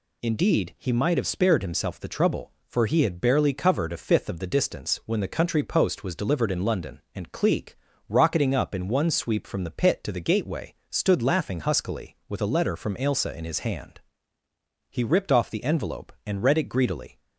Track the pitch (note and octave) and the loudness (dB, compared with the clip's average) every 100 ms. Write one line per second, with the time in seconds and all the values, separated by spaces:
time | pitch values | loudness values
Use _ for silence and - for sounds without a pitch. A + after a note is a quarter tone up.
0 | _ _ A#2 A2 G#3+ C#3 F2+ - - A#2+ | _ _ -2 2 2 2 0 -6 -2 2
1 | D3+ D#3+ F#2+ - F#3 C#3+ F#2+ E2 F#2 - | 2 0 -2 0 4 4 2 -2 -4 -6
2 | - - E3+ F#2+ - _ _ B2+ G#2+ D#3+ | -10 0 0 0 -8 _ _ 0 2 4
3 | A2+ F2 A#2+ C#3+ D3 C3 F#3 C#3 E2 E2 | 2 2 2 4 2 2 2 2 -2 -6
4 | - F3 - E2+ F#2 C#3 - C#2+ C2+ - | 2 2 2 -6 -2 0 -2 -6 -6 -8
5 | - A2 G2 - F3 D#3 A#2 E3+ G#2 - | -2 -2 -2 0 0 0 0 2 2 0
6 | F#2+ E2+ G#2 C#3 A2 F2+ G2+ G#2 D2+ B1+ | -8 -4 -2 0 0 0 0 -2 -4 -12
7 | _ - E2+ - G#3+ A#2 - - _ _ | _ -12 -10 -2 0 0 -4 -20 _ _
8 | _ A2 D#3+ D#3+ C3+ C3+ F#2 F#2+ F#2 B2+ | _ 2 2 2 2 2 0 -2 -2 0
9 | E3 - - G#2+ - G2+ F2 - F#3 - | 0 -2 -2 -4 -2 -6 -4 0 0 0
10 | - F#2+ E2 G3 F#2+ D2+ - _ _ - | -4 -4 0 -2 -2 -8 -8 _ _ -2
11 | - E3+ A#2+ F3+ - F2 - C#3+ - D2 | 2 2 2 0 -2 -4 -2 -2 -2 -8
12 | A#1 _ _ G2+ G#2 D3+ C#3 E2 G#2+ G2 | -10 _ _ -4 0 0 0 -2 -4 -2
13 | C#3 C#3 - D#2+ E2 D#2+ A2+ D#2 - - | -2 -2 -4 -6 -6 -4 -4 -4 -10 -18
14 | _ _ _ _ _ _ _ _ _ - | _ _ _ _ _ _ _ _ _ -4
15 | A#2 F3+ F#3 B2+ - A2 C3 D#3+ F#2 B1 | 2 0 4 2 2 -4 -2 -2 -2 -6
16 | - - - G2+ A#2 D#3 A#2 B2+ A#2+ D2 | -10 -14 -6 0 2 2 0 0 0 -2
17 | A#1+ _ _ | -8 _ _